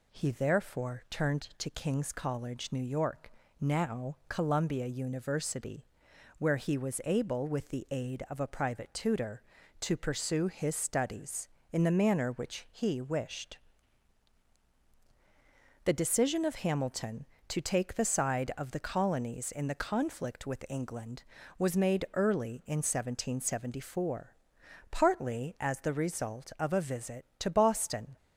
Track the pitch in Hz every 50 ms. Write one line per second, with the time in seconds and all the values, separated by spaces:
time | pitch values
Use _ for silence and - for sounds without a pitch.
0 | _ _ _ - - 143 123 - 135 143 170 202 - - - 131 123 123 123 127
1 | - _ - - 160 143 143 147 - - - _ - 143 - - - 151 135 139
2 | 147 - - - - 139 123 120 120 123 123 120 - - 135 131 127 123 135 151
3 | 160 143 - - - - - - _ _ _ _ 143 143 147 160 175 131 113 123
4 | 127 131 151 _ - - - - 170 151 147 151 160 151 143 131 123 127 123 127
5 | 131 127 131 131 - - 139 156 - - - 131 - - - 143 - _ _ _
6 | _ - - - - - - - 151 156 143 131 - - 147 131 127 135 131 -
7 | - - 185 226 247 180 127 123 135 151 151 143 - - - 131 - - 143 131
8 | 123 127 131 127 - - 143 131 143 - - - 147 127 120 - 160 - _ -
9 | - 220 226 135 117 107 107 - _ - - - - - _ - - - 175 -
10 | - 160 139 - - - 165 156 170 185 - - 160 147 160 - - - - 139
11 | 131 - 110 107 147 - - - - - - _ _ _ - 165 170 170 170 185
12 | 202 220 202 160 123 123 123 - - - - - - - _ - 233 214 151 127
13 | 127 135 160 151 - - - - - _ - - _ - _ _ _ _ _ _
14 | _ _ _ _ _ _ _ _ _ _ _ _ _ _ _ _ _ _ _ _
15 | _ _ _ _ _ _ _ _ _ _ _ - _ - _ _ - 185 165 139
16 | 165 - - - 240 277 302 330 320 311 - - - 175 151 143 135 127 - -
17 | - 110 110 123 143 - - _ _ - - 180 - - - 180 185 - - -
18 | 226 - - - 139 135 131 127 131 - - - 147 131 - 147 - - - 185
19 | 190 196 170 131 120 117 120 127 - - - 143 143 139 143 _ - - 208 226
20 | 285 330 - - - 123 - - - 135 131 - - - 135 135 127 - 117 117
21 | 110 113 123 131 - - - - - - - - 185 185 170 190 190 190 190 190
22 | - - - 185 196 214 208 147 117 117 117 127 - - 151 151 147 - - 135
23 | 117 123 123 - - 131 123 127 - - 135 117 123 123 123 135 - - - 180
24 | 180 170 127 - - - _ _ _ _ _ _ - - - - - - - -
25 | 311 349 370 370 - 123 113 117 127 156 - _ - 139 131 - - 156 143 143
26 | 160 175 175 - 135 110 110 123 139 - - - 160 147 180 196 165 135 131 117
27 | 113 - 117 127 - _ _ _ - 196 165 214 220 220 220 - - - - 110
28 | 110 - 135 _ _ _ _